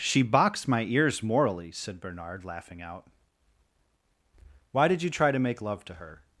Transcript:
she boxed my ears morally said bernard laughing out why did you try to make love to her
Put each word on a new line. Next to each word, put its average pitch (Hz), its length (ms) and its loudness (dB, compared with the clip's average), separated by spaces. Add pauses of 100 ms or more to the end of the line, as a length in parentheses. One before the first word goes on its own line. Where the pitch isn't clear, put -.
she - 220 2
boxed 139 440 2
my 120 140 2
ears 123 400 0
morally 110 500 0
said 92 280 -10
bernard 87 440 -10
laughing 85 380 -12
out 87 240 -12 (1700)
why 139 160 4
did 170 160 0
you 175 80 -2
try 147 200 4
to 135 60 0
make 123 240 0
love 104 240 -6
to - 80 -14
her 82 300 -16 (160)